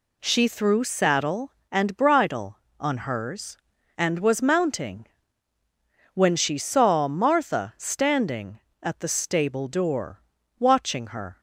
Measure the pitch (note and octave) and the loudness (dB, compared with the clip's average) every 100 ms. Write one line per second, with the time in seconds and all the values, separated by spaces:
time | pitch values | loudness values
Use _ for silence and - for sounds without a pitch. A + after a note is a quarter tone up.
0 | _ _ - - A#3 - G#3 G#3 B3+ - | _ _ -2 2 0 2 2 2 0 0
1 | E3 C#3 D3 G3 C#4 _ _ G3 G3+ - | 2 2 0 -4 -8 _ _ -2 -2 2
2 | C#4 C#4+ G3 B2 G2 - _ _ D3 B2+ | 4 4 2 -4 -8 -14 _ _ -4 -4
3 | C#3 A#2+ A#2 F#3+ - - _ _ _ - | -4 -4 -4 -10 -14 -18 _ _ _ -4
4 | E3+ E3+ G#3 A3 C4 E4 F4 - A#2+ G2 | -4 0 0 2 2 2 2 -2 -8 -10
5 | A2+ _ _ _ _ _ _ _ _ _ | -18 _ _ _ _ _ _ _ _ _
6 | _ - F#3 E3+ - C#3+ - C#4 A3+ D#3+ | _ 2 2 4 -2 -4 0 4 4 4
7 | C#3+ D3+ B3 E4 - B2+ G2 _ - - | 2 2 2 2 0 -4 -6 _ -10 -2
8 | C#4 C#4+ G3 A#2 G2+ A2 _ _ D#3+ - | 0 2 0 -4 -8 -14 _ _ -8 -6
9 | E3 - - E3+ C#3+ C3 C3+ F3 F3 C3+ | -6 -6 0 0 0 -2 -4 -2 0 -2
10 | D#2+ F#2+ _ _ _ _ B3 C4 - C3 | -6 -14 _ _ _ _ 2 4 0 -8
11 | A2 A2+ F#2+ - | -8 -10 -10 -12